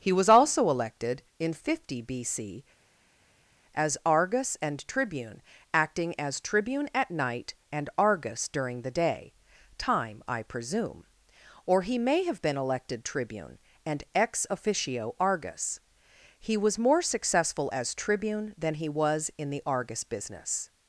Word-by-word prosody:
He 190 - +2
was 190 +2 +4
also 255 +5 +9
elected, 120 +1 -3 0.2
in 165 0 -1
fifty, 160 - -4
B 125 +1 -7
C, 110 -6 -5 1.1
as 150 -1 +1
Argus 185 +12 +3
and 145 -2 -5
Tribune 145 - -3 0.3
acting 160 +2 +1
as 140 -2 -3
Tribune 260 +8 0
at 265 -7 +2
night 125 -7 -3 0.2
and 150 0 -5
Argus 205 0 +3
during 125 -5 -4
the 130 - -6
day 170 +1 -1 0.4
time, 110 -1 -1
I 120 -2 -3
presume, 120 - -5 0.6
or 185 +1 +5
he 245 +6 -1
may 280 +10 +3
have 340 -3 -3
been 150 -4 0
elected 130 -3 -3
Tribune 110 -4 -6 0.3
and 150 -2 -4
ex 225 +2 +3
officio 150 - -2
Argus. 190 0 0 0.6
He 220 -1 -1
was 210 0 +2
more 290 +9 +5
successful 170 - +2
as 125 -3 -1
Tribune 215 0 -2
than 160 -2 -2
he 155 0 -5
was 155 +1 +1
in 150 -2 -6
the 140 0 -6
Argus 125 -5 -2
business. - - -5
155 Hz, 140 wpm, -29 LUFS, 130-210 Hz, 1.1 s, also